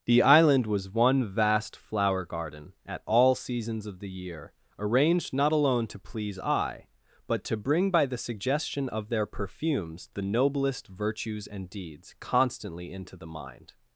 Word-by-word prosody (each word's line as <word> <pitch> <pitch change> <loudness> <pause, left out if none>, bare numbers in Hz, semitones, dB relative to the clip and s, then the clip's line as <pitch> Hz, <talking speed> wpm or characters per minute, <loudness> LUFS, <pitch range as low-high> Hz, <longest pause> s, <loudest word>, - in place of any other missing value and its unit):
The 120 0 +6
island 140 -2 +7
was 100 -3 -2
one 125 +5 +3
vast 110 +1 +1
flower 100 -3 -1
garden 75 -3 -8
at - - -8
all 125 +4 +5
seasons 115 -4 -4
of 100 -4 -10
the 100 - -9
year, 90 -5 -10 0.3
arranged 135 +12 +2
not 140 +3 +2
alone 135 -6 +2
to 100 - -11
please 105 -1 -7
eye, - - -2 0.4
but - - -1
to - - -1
bring 150 - +1
by 170 -5 +4
the 125 -1 -5
suggestion 130 +5 -2
of 110 -1 -6
their 110 -3 0
perfumes 100 - -4
the 100 - -4
noblest 135 +6 0
virtues 105 +2 -5
and 95 -3 -10
deeds 90 -7 -11
constantly 120 -9 -1
into 95 -1 -11
the 80 -2 -13
mind. 80 -1 -12
110 Hz, 160 wpm, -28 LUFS, 95-130 Hz, 0.4 s, island